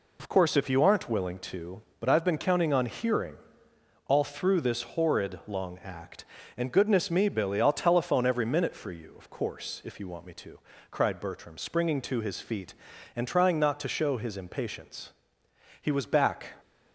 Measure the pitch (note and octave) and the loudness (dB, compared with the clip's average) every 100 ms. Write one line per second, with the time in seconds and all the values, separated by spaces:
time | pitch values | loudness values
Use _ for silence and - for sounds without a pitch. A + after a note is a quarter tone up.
0 | _ - - F#3+ E3+ D3 C3+ C3 E3 G#3 | _ -20 2 4 6 4 2 4 4 4
1 | - A2 F#2 F2+ - F#2 E2+ F#2+ _ _ | 0 0 0 -6 -8 -8 -8 -10 _ _
2 | A#2 D#3 E3 D#3 - F3+ E3 C3+ B2 - | 2 2 2 0 0 2 2 2 0 -2
3 | A3+ F3+ E2+ C#2+ - - _ _ _ _ | -2 0 -2 -10 -20 -20 _ _ _ _
4 | - C#3+ - - F#3 F#3+ B2 A#2+ - - | 0 0 0 -2 2 4 2 0 -4 0
5 | D#3+ A#2+ G2 F#2 - G2 F#2 F2+ G2 E2+ | 2 2 0 -6 -6 -4 -4 -8 -12 -12
6 | E2 - - - - - B2+ E3 G3+ G3 | -14 -18 -20 -20 -16 -6 0 2 4 2
7 | - E3+ G3+ A2 G2 G2+ B2 - F3 F3 | 2 0 2 2 0 4 2 4 4 4
8 | - C#3 B2+ B2 A2+ D3+ D3+ - G#2 E2+ | 4 2 2 2 0 0 0 -4 -10 -10
9 | D#2+ - - - A2 - - - A2+ - | -12 -18 -20 -4 -4 -4 -12 -10 -12 -10
10 | F#2+ F2 E2+ E2+ - D2+ _ - - - | -8 -8 -12 -16 -16 -18 _ -20 -18 0
11 | A2+ F#2+ G2+ F2+ - E2 - E3 E3+ C#3+ | 0 0 -6 -6 -12 -12 -4 0 0 -2
12 | - B2 G#2+ - - G#2+ F2+ - - - | 0 -2 -2 -6 -6 -6 -6 -16 -20 -20
13 | - - B2 F3+ F#3 D#3+ D3+ C3+ C3+ - | -10 -6 0 2 4 4 2 0 -6 -2
14 | D3 B2 A2+ F#2+ F#2 - A#2 - - - | 0 0 -4 -6 -6 -6 -6 -6 -14 -16
15 | - _ _ _ _ _ - - - C#3 | -16 _ _ _ _ _ -20 -6 -2 -2
16 | - D3+ C3 F#2+ - - _ _ _ | 2 4 4 0 -14 -16 _ _ _